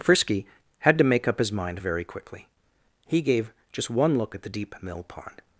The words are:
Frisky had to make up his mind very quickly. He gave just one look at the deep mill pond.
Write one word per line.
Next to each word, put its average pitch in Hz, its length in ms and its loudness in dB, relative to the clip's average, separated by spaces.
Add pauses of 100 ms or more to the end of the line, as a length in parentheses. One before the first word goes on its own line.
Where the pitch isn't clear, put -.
Frisky 107 460 2 (320)
had 156 180 6
to 156 60 6
make 127 240 4
up 120 100 0
his 107 140 0
mind 90 260 -4
very 87 300 -4
quickly. - 400 -16 (600)
He 165 140 0
gave 120 320 0 (180)
just - 200 -8
one 135 280 2
look 110 160 -4
at 98 100 -14
the - 60 -12
deep 104 340 -8
mill 87 220 -10
pond. - 360 -16 (200)